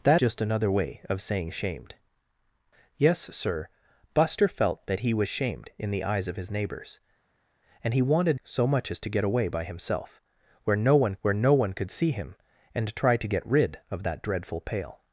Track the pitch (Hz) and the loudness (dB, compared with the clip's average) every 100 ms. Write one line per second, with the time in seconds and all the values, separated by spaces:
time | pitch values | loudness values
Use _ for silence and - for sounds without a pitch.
0 | - 165 120 - 107 110 107 98 76 - | 4 4 4 0 -2 0 2 0 -2 -6
1 | - 95 - 98 82 - 98 71 - - | -6 -4 -2 -4 -4 -6 -6 -6 -14 -20
2 | _ _ _ _ _ _ _ _ _ _ | _ _ _ _ _ _ _ _ _ _
3 | 147 170 - - 107 82 76 _ _ _ | 2 2 -4 -4 -2 -4 -6 _ _ _
4 | _ - 160 - 196 - 98 80 - 95 | _ 2 2 2 0 2 0 0 -4 -2
5 | 117 110 101 - 131 62 - - 104 101 | 0 0 0 -2 -4 -6 -14 -8 -4 -2
6 | 95 104 90 95 90 104 101 - - - | -2 -2 -4 -6 -6 -4 -4 -8 -12 -18
7 | _ _ _ _ _ _ _ _ 117 127 | _ _ _ _ _ _ _ _ -2 0
8 | 127 156 175 135 - - 123 139 - - | 2 2 2 0 -2 0 2 2 -2 -8
9 | 104 107 101 120 95 82 82 87 - 92 | -2 0 0 0 0 -2 -6 -6 -2 -2
10 | - - _ _ _ _ - 104 117 147 | -4 -20 _ _ _ _ 0 2 6 6
11 | 113 95 104 101 127 139 104 92 95 - | 4 0 0 2 4 4 2 -4 -4 0
12 | 165 127 71 - _ _ _ - 110 - | 0 -2 -8 -14 _ _ _ -6 -4 0
13 | 131 120 107 95 - 139 101 - _ 92 | 2 2 0 -2 2 2 2 -4 _ -6
14 | 95 78 - 95 - 82 - 107 69 - | -4 -4 -4 -4 -4 -8 -6 -6 -8 -14
15 | _ | _